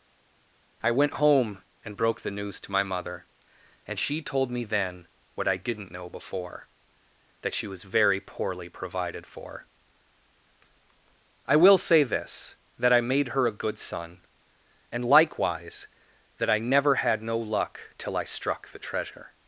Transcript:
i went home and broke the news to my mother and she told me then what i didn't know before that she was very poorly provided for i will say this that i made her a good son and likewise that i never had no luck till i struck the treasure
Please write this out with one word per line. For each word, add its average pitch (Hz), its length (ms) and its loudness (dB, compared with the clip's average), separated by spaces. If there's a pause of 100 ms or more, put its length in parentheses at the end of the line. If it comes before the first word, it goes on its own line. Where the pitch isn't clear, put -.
(840)
i 113 60 2
went 139 240 2
home 135 460 4 (260)
and 104 100 -8
broke 110 260 0
the 104 100 -4
news 101 300 -6
to - 100 -10
my 98 100 2
mother 90 440 -4 (640)
and 107 120 -6
she 151 220 -2
told 135 280 -2
me 120 140 -4
then 95 420 -4 (300)
what 98 120 -2
i 95 80 2
didn't 98 360 -6
know 90 180 -8
before 90 580 -8 (760)
that 98 100 -4
she - 140 -6
was 95 160 -10
very 101 360 2
poorly 92 480 -6
provided 87 600 -6
for 90 400 -12 (1800)
i 139 80 6
will 185 220 8
say 165 240 4
this 98 540 -2 (240)
that 123 140 4
i 120 80 6
made 131 280 0
her 131 160 2
a 107 160 -2
good 107 160 -2
son 85 440 -8 (680)
and 123 140 -4
likewise 98 840 2 (480)
that 113 120 0
i 107 100 2
never 135 360 2
had 110 280 0
no 113 140 -2
luck 107 440 -2 (160)
till 95 200 -4
i 87 60 0
struck - 480 -4
the - 80 -16
treasure - 540 -8 (140)